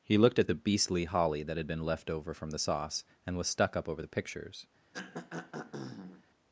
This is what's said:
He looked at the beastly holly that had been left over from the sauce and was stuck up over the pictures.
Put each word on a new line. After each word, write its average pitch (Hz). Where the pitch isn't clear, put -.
He 107
looked 113
at 98
the 90
beastly 95
holly 80
that 80
had 78
been 80
left 80
over 80
from 78
the 76
sauce 76
and 90
was 85
stuck -
up 82
over 76
the 76
pictures. -